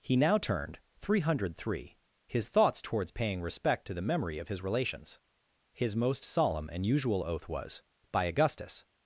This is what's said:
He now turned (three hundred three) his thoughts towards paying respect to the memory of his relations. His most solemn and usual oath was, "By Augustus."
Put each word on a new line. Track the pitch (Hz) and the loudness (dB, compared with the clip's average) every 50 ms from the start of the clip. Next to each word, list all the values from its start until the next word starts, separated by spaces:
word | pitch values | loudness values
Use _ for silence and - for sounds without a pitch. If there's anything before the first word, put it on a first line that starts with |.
| _ | _
He | - 127 | 2 4
now | 127 139 165 202 208 | 4 6 4 4 2
turned | - - 98 78 71 - 80 - _ _ _ | 2 0 0 -2 -2 -6 -10 -16 _ _ _
(three | _ - - 214 208 | _ -2 0 2 2
hundred | 147 156 156 120 101 87 80 | 2 2 0 2 0 -2 -4
three) | - - 113 95 73 60 - _ _ _ _ _ _ _ | -4 -4 -2 -2 -2 -4 -10 _ _ _ _ _ _ _
his | _ - 120 107 - | _ -2 -2 -2 2
thoughts | - 208 220 - - - | 4 4 4 4 2 -2
towards | - - - 110 92 - | -4 -2 -2 -2 -2 -2
paying | _ - 117 107 95 90 | _ -2 -2 0 0 -2
respect | 87 85 - - - 160 123 - _ | -2 -2 -4 0 2 0 0 0 _
to | - 95 | -6 -4
the | 87 | -2
memory | 90 113 170 170 107 82 78 78 | 0 0 0 0 -2 -2 -4 -6
of | 87 | -4
his | - 101 87 90 | -4 -6 -4 -2
relations. | 95 104 127 131 - - - - - - - _ _ _ _ _ _ _ _ _ _ _ | -2 0 0 -2 -2 -6 -8 -8 -10 -10 -10 _ _ _ _ _ _ _ _ _ _ _
His | - 123 113 101 | -2 -2 0 0
most | 113 120 131 135 - - | 2 2 2 0 0 -2
solemn | - - 170 156 110 85 78 76 - | 0 2 2 2 2 2 -2 -4 -4
and | - 90 92 | -4 -2 2
usual | 104 131 147 131 123 104 92 73 | 2 2 2 2 2 0 0 0
oath | 82 82 78 - | -2 -2 -4 -4
was, | - 80 69 - - - - _ _ _ _ _ _ | -6 -6 -6 -6 -6 -8 -10 _ _ _ _ _ _
"By | - 101 90 | 0 0 0
Augustus." | 87 82 139 156 147 - - 123 - - - - _ _ _ _ | 2 2 2 2 2 2 -4 -6 -6 -8 -8 -8 _ _ _ _